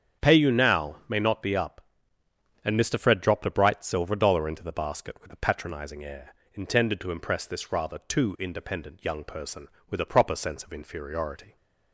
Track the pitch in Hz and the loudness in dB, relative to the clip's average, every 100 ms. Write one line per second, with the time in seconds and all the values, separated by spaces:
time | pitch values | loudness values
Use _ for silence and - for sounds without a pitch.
0 | _ _ 143 160 147 120 127 87 76 - | _ _ 6 6 6 4 4 4 0 -12
1 | - 107 104 107 98 95 82 - _ _ | -6 0 2 0 0 0 -2 -8 _ _
2 | _ _ _ _ _ _ - 107 117 120 | _ _ _ _ _ _ -2 2 2 2
3 | - 101 110 104 98 - 101 - - 92 | 4 4 4 2 0 4 4 4 -4 -2
4 | 87 101 104 87 78 78 87 80 76 76 | -2 2 2 2 -2 -6 -8 -6 -6 -6
5 | - - - - - - - 76 73 73 | -12 -16 -20 -4 -2 -2 -6 -10 -12 -12
6 | 73 69 - _ _ - 95 120 113 101 | -12 -14 -16 _ _ -12 0 0 0 -2
7 | 92 82 - 90 - 87 - 90 80 - | -6 -8 -4 -6 -4 -8 -6 -6 -4 -10
8 | _ 156 117 - 92 85 - 92 73 - | _ -2 -2 -4 -8 -8 -8 -8 -8 -8
9 | 85 76 73 80 73 - - _ _ 90 | -8 -8 -10 -10 -8 -10 -14 _ _ -6
10 | 85 127 - 80 - 76 - 76 73 80 | 2 2 2 -2 -4 -6 -12 -12 -12 -12
11 | 71 80 76 71 104 _ _ _ _ | -6 -6 -6 -8 -18 _ _ _ _